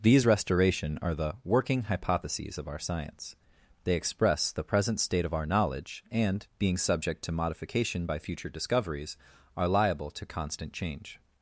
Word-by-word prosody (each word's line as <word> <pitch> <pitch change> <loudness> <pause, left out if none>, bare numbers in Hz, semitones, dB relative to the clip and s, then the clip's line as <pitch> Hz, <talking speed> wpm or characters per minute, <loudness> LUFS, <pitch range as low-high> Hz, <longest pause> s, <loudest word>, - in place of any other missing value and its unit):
These 125 +3 +8
restoration 95 -7 +4
are 85 -2 0
the 75 -1 -3
"working 130 +1 +3
hypotheses" 100 -5 -2
of - - -8
our - - -7
science; 85 -4 -6 0.5
they 90 -1 +2
express 85 - +3
the - - -5
present 105 +2 +2
state 90 -1 +2
of 85 - -5
our 80 -1 -1
knowledge, 75 - 0
and, 105 -3 0
being 95 -3 +1
subject 85 -4 +1
to 85 - -3
modification 85 +4 -2
by 80 -2 -3
future - - -7
discoveries, 80 -4 -2 0.4
are 90 - +1
liable 90 -7 +2
to - - -9
constant 75 - -6
change. - - -8
90 Hz, 160 wpm, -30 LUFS, 80-105 Hz, 0.5 s, These